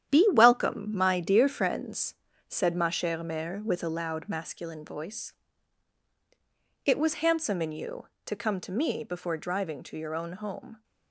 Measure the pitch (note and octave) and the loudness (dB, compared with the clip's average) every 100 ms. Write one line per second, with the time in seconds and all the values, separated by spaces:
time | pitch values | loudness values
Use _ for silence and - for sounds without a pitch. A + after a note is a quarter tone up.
0 | _ C#4+ G#4 B3+ A#3+ B3 - - G3+ G#3+ | _ 4 6 8 8 8 0 -2 -6 0
1 | F#3 F#3 E3+ G3 C#4 - F#3 - - - | 0 0 2 4 2 6 6 6 0 -8
2 | - - _ _ _ - F3+ E3+ E3+ - | -8 -10 _ _ _ 0 2 4 0 2
3 | E3+ E3 E3 D#3+ D#3+ G3 G#3+ F3 E3+ E3 | -2 -2 -2 -4 -4 -4 -2 0 0 -2
4 | E3 D#3+ D#3+ E3 E3 - E3 D#3 D3+ D#3 | -2 -4 -4 -6 -6 -10 -10 -10 -10 -8
5 | E3+ - - _ _ _ _ _ _ _ | -8 -10 -14 _ _ _ _ _ _ _
6 | _ _ _ _ _ _ _ _ - C4 | _ _ _ _ _ _ _ _ 0 2
7 | D#4 - E4 E4 - F#3 D#3+ D3+ - - | 0 0 0 0 -2 -4 -4 -6 -8 -10
8 | - _ - G3+ A3 F#3+ F#3 F#3+ D#4+ D#3+ | -14 _ -10 -4 -4 -4 -4 -4 -2 -4
9 | D3 F3 F3 D#3+ F3 F#3 E3+ C#3+ - D#3+ | -6 -8 -6 -6 -4 -6 -6 -8 -10 -10
10 | D#3 D#3+ E3+ F#3 G#3 F#3 - A3 _ _ | -6 -6 -8 -8 -8 -10 -14 -20 _ _
11 | _ | _